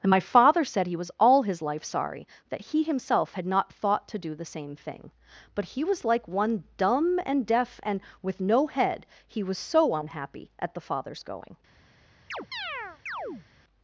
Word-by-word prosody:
And 195 Hz, -, +4 dB
my 190 Hz, 0 st, +7 dB
father 275 Hz, -, +7 dB
said 200 Hz, -9 st, -1 dB
he 175 Hz, -1 st, -4 dB
was 175 Hz, +1 st, -7 dB
all 260 Hz, +5 st, +8 dB
his 190 Hz, -5 st, -3 dB
life 150 Hz, 0 st, -4 dB
sorry -, -, -5 dB, 0.2 s
that -, -, -8 dB
he 310 Hz, +1 st, +1 dB
himself 300 Hz, -9 st, 0 dB
had 180 Hz, -2 st, -5 dB
not 190 Hz, +1 st, +1 dB
thought 205 Hz, 0 st, 0 dB
to 210 Hz, -, -6 dB
do 160 Hz, -4 st, -7 dB
the 170 Hz, +2 st, -10 dB
same 145 Hz, -2 st, -10 dB
thing; -, -, -13 dB, 0.4 s
but 205 Hz, +5 st, -6 dB
he 285 Hz, -, -1 dB
was 370 Hz, -4 st, -1 dB
like 230 Hz, -2 st, +2 dB
one 205 Hz, +1 st, 0 dB
dumb 290 Hz, -, +3 dB
and 275 Hz, -2 st, 0 dB
deaf 240 Hz, +2 st, 0 dB
and 205 Hz, -2 st, -2 dB, 0.2 s
with 190 Hz, 0 st, -5 dB
no 225 Hz, +10 st, +3 dB
head, -, -, -1 dB, 0.2 s
he 215 Hz, -, -5 dB
was 190 Hz, 0 st, -4 dB
so 320 Hz, -, +3 dB
unhappy 150 Hz, -2 st, -8 dB
at -, -, -5 dB
the -, -, -11 dB
Father's -, -, -6 dB
going." -, -, -13 dB
205 Hz, 180 wpm, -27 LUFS, 180-260 Hz, 0.4 s, all